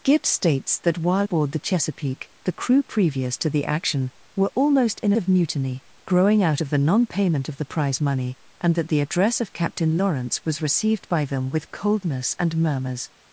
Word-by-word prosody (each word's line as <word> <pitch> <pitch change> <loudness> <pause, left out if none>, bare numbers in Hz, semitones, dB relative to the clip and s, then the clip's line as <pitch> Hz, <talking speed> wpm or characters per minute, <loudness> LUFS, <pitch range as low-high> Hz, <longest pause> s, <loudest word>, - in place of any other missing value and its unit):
Gibbs 290 +3 +4
states 150 -8 +2
that 170 -1 0
while 185 +4 +1
board 160 -8 0
the 155 - -3
Chesapeake 150 -6 -3
the 185 - -1
crew 260 +8 +2
previous 135 - -1
to 155 - 0
the 145 -1 0
action, 150 -4 -1 0.2
were 195 0 +1
almost 270 -4 +3
in 205 - +4
of 190 -5 -1
mutiny, 140 -8 0 0.2
growing 195 +3 +4
out 155 -2 +1
of 150 - -3
the 145 -1 +2
non 220 +10 +4
payment 170 -11 -1
of 140 - -7
the 150 - -4
prize 140 -2 -2
money, 130 -3 -1 0.2
and 170 -1 +2
that 165 -2 -2
the 150 - +2
address 185 +11 +1
of 225 - -4
Captain 165 -1 -1
Lawrence 150 -11 -1
was 155 -1 -2
received 215 +8 +1
by 160 -4 0
them 130 -1 -3
with 155 +1 -4
coldness 185 - -1
and 165 -2 -1
murmurs. 130 -6 -2
160 Hz, 195 wpm, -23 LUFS, 140-195 Hz, 0.2 s, Gibbs